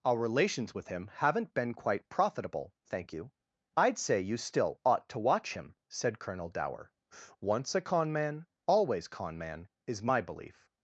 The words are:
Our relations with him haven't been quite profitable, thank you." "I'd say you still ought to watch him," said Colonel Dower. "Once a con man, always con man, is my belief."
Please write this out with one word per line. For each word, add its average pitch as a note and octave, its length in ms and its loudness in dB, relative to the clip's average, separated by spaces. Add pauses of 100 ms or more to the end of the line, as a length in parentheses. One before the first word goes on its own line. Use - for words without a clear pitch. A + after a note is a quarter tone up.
Our B2 140 4
relations A#2 560 0
with G2 140 -8
him F#2 260 -6
haven't D#3 400 0
been A#2+ 220 -2
quite - 340 -2
profitable, F#2+ 640 -2 (140)
thank F2+ 260 -6
you." D#2 200 -8 (440)
"I'd A3 220 4
say A2 240 2
you G2+ 160 -2
still - 480 0
ought - 240 2
to B2+ 80 -8
watch C3+ 380 2
him," D2+ 220 -10 (120)
said - 320 -4
Colonel F#2 300 -6
Dower. D2 420 -6 (480)
"Once G#2 360 0
a F#3+ 60 2
con E3 300 2
man, D3+ 340 -2 (220)
always E3+ 400 4
con E2 300 -8
man, E2 320 -10 (180)
is G#2+ 160 -4
my B2 160 4
belief." D#2+ 500 -10 (160)